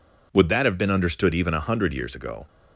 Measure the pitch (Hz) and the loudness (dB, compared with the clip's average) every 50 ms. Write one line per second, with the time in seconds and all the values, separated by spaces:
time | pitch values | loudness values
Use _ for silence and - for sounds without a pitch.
0 | _ _ _ _ _ _ - 98 92 80 107 120 139 123 98 90 104 98 98 95 | _ _ _ _ _ _ 4 4 4 4 2 2 2 0 2 0 0 0 2 0
1 | 90 87 - - 98 87 80 87 85 85 80 78 73 - 113 117 101 82 - 65 | 0 0 0 2 0 2 2 2 0 0 -2 -2 -2 -4 -2 -2 -2 -2 -2 -4
2 | 60 57 - 65 - 60 53 53 - _ _ _ _ _ _ | -8 -8 -10 -10 -10 -12 -12 -12 -16 _ _ _ _ _ _